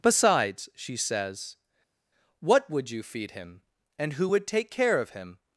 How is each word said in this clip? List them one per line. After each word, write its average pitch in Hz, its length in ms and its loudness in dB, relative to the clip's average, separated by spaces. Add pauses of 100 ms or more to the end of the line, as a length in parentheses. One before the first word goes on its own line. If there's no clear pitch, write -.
Besides, 170 720 4
she - 220 -10
says, 98 600 -4 (840)
what 226 300 4
would 131 220 -4
you 113 100 -6
feed 107 300 -8
him 90 300 -14 (360)
and 151 160 -4
who 175 160 0
would 202 180 2
take 220 240 -2
care 233 300 2
of 110 100 -4
him? 90 280 -14 (180)